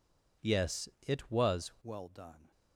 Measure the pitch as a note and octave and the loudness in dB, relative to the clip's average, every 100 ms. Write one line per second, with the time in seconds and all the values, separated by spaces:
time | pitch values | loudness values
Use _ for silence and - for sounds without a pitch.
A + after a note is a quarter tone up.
0 | _ _ _ _ A2 G2+ F2 - - _ | _ _ _ _ 2 4 4 -2 -10 _
1 | - C#3 - A#2 A#2 F2+ - - A2+ G#2 | -4 -4 0 2 4 2 -4 -14 -12 -10
2 | F2+ F#2 F2 D#2 D#2 _ _ | -12 -14 -16 -18 -20 _ _